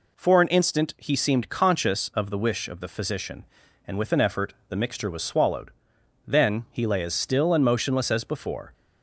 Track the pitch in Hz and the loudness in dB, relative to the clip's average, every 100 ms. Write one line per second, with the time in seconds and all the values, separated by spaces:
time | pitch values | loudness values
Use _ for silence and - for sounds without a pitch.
0 | _ _ - 180 175 180 170 156 156 - | _ _ 6 6 8 4 4 0 0 -4
1 | - 143 - 131 113 - 190 170 107 98 | -4 -2 2 2 0 0 2 2 0 -2
2 | - - 101 101 113 101 - 90 92 - | -4 -4 -4 -2 -2 -2 -8 -10 -10 -8
3 | 98 98 - - - _ _ _ - 98 | -6 -6 -6 -12 -16 _ _ _ -8 -6
4 | 107 160 107 - 98 _ _ 98 123 - | 0 2 2 0 -6 _ _ -4 -4 -4
5 | 104 82 - 156 131 69 52 _ _ _ | -6 -6 -4 0 0 0 -10 _ _ _
6 | _ _ - 139 120 107 117 - 110 98 | _ _ -2 2 2 0 -6 -4 -2 -2
7 | 87 - - 131 170 165 127 120 - 131 | -2 -6 -2 0 2 2 2 2 0 -2
8 | 123 113 - - 95 64 - _ _ _ | -2 -4 -4 -8 -6 -8 -10 _ _ _